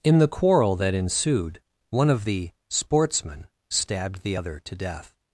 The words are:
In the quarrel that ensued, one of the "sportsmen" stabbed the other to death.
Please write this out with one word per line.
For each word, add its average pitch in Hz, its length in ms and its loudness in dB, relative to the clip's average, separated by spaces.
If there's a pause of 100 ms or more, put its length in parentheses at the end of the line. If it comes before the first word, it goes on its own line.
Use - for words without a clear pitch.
In 156 140 6
the 156 100 6
quarrel 147 500 2
that 95 180 0
ensued, 92 680 -2 (280)
one 135 180 2
of 120 180 0
the 95 280 -4 (180)
"sportsmen" - 800 -2 (200)
stabbed 95 540 -6
the 98 140 -4
other 90 320 -6
to - 100 -12
death. 90 400 -10 (180)